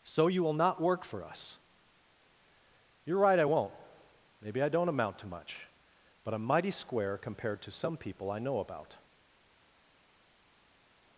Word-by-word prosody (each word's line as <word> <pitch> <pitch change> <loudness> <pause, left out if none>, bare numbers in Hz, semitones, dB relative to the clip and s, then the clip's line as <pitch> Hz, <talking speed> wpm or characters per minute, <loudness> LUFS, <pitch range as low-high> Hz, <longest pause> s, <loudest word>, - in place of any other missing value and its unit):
"So 160 +1 +4
you 180 0 +3
will 155 -1 +2
not 170 +3 +3
work 180 +1 +3
for 100 -5 -10
us?" - - -10 1.5
"You're 180 +6 +1
right; 195 -3 +8
I 155 - +6
won't. 145 -9 +2 0.7
Maybe 105 +6 -4
I 145 - +4
don't 170 +3 +2
amount 115 - 0
to - - -14
much, 85 -5 -11 0.6
but 110 - -4
I'm 110 0 -4
mighty 165 +10 +3
square 100 - -3
compared 105 -1 -6
to 105 - -12
some 160 +10 -4
people 100 -3 -7
I 105 - -5
know 135 +4 -1
about." - - -10
140 Hz, 150 wpm, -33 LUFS, 105-170 Hz, 1.5 s, right